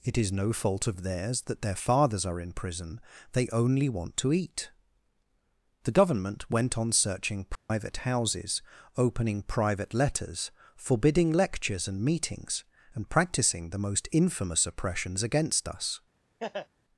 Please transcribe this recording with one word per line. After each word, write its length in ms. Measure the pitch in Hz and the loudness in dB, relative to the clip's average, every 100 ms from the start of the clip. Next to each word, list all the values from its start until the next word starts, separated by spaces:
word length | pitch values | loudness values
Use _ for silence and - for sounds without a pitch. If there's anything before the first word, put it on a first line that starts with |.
It 140 | - 117 | 0 2
is 140 | 101 | 2
no 200 | 95 101 | 2 0
fault 360 | 113 104 98 - | 0 0 0 -2
of 160 | 92 | -2
theirs 380 | 92 90 101 127 | -4 -4 -2 -4
that 200 | - 113 | -4 -4
their 140 | 107 | -4
fathers 500 | 95 - 127 143 104 | -2 2 4 4 2
are 140 | 92 87 | -2 -4
in 140 | 87 | -6
prison; 500 | - 92 85 85 - - - - | -6 -6 -8 -10 -12 -14 -20 -4
they 160 | 127 123 | -2 0
only 400 | 117 120 135 143 | 2 2 2 2
want 260 | 101 87 - | -2 -4 -2
to 160 | 131 | 0
eat. 380 | 170 180 - - _ _ _ _ _ _ _ _ _ _ _ | 0 -2 -8 -12 _ _ _ _ _ _ _ _ _ _ _
"The 80 | - | 2
government 580 | 113 190 117 98 104 - | 4 6 4 -2 -6 -2
went 280 | 117 127 - | 0 2 0
on 160 | 113 | 0
searching 500 | 110 104 92 - 101 | 2 0 -2 -4 -6
private 540 | 95 - - 107 104 - | -8 -10 -4 -4 -2 -6
houses, 640 | 127 123 110 - 110 - - - - - | -2 0 0 -4 -4 -8 -8 -20 -10 0
opening 460 | 123 - 113 104 | 2 2 0 0
private 500 | - - 104 98 101 | -2 2 2 2 -2
letters, 600 | 117 139 - 85 85 - - - | 2 2 0 -6 -8 -8 -10 -20
forbidding 600 | - - 123 147 151 165 | -16 -2 4 6 6 4
lectures 520 | 160 190 - - 95 - | 4 2 0 -4 -4 -4
and 160 | 95 | 0
meetings, 600 | 120 165 - - - - - _ - | 0 0 -2 -8 -8 -8 -10 _ -12
and 160 | - 101 | -10 0
practicing 600 | 156 180 - 117 92 85 | 2 2 2 0 0 -6
the 120 | 98 | -4
most 240 | 101 101 - | -2 -2 2
infamous 560 | 160 180 - 92 85 87 | 4 4 2 -2 0 -2
oppressions 560 | - 98 85 92 92 | -2 -4 -4 -4 -4
against 460 | 113 147 160 - 80 | 0 0 0 -2 -4
us. 320 | - - - _ _ _ _ 220 202 151 _ _ | -6 -6 -8 _ _ _ _ -8 -8 -10 _ _